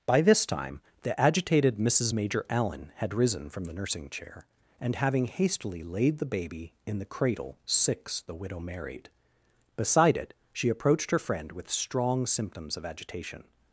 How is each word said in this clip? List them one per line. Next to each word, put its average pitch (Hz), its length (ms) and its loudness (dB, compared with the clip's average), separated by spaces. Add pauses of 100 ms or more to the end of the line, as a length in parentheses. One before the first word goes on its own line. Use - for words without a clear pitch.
By 131 140 6
this 208 260 6
time 67 340 -6 (220)
the - 160 -2
agitated 143 580 4
Missus 113 340 2
Major 107 400 0
Allen 113 460 -2
had 98 180 -4
risen 101 360 2
from 95 160 -8
the 82 80 -8
nursing 87 360 -6
chair, - 380 -14 (320)
and 123 160 -2
having 131 300 2
hastily 107 580 -2
laid 113 360 0
the 135 140 -4
baby 82 400 -6 (140)
in 104 120 -4
the 95 60 -6
cradle 101 600 -2
six - 560 0
THE - 140 -12
WIDOW 92 260 -8
MARRIED. 85 480 -10 (640)
beside 156 420 6
it, - 180 -8 (180)
she - 160 0
approached 143 420 2
her 165 80 2
friend 80 320 -4
with 87 180 -12
strong 127 580 0
symptoms 87 500 -4
of 82 80 -10
agitation. - 580 -10 (300)